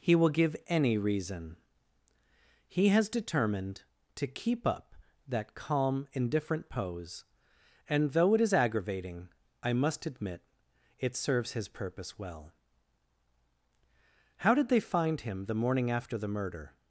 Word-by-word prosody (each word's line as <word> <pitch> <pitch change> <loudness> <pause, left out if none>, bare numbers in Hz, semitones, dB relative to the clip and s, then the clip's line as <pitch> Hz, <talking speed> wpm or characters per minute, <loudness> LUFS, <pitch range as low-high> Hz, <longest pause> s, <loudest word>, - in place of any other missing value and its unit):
"He 170 - +7
will 165 -1 +6
give 160 0 +3
any 140 -10 +3
reason. 95 -5 -3 1.1
He 190 +3 +3
has 210 +1 +6
determined 110 - -2 0.3
to 145 - -2
keep 230 - -3
up - - -2 0.3
that 110 -5 -4
calm, 135 -1 -1
indifferent 155 +5 -1
pose, 85 -1 -6 0.6
and 150 -1 +2
though 175 +5 +6
it 220 - +6
is 225 -2 +4
aggravating, 95 - 0 0.3
I 120 - 0
must 150 +6 0
admit 105 - -7 0.6
it 125 -1 -3
serves 125 -4 0
his 110 -5 -5
purpose - - -9
well." 80 -5 -11 1.9
"How 225 +6 +5
did 285 -3 +2
they 245 - +6
find 160 -6 0
him 95 -4 -6
the 110 - -3
morning 120 +2 +1
after 120 -1 -2
the 105 0 -5
murder?" 95 -7 -6
125 Hz, 135 wpm, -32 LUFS, 100-160 Hz, 1.9 s, He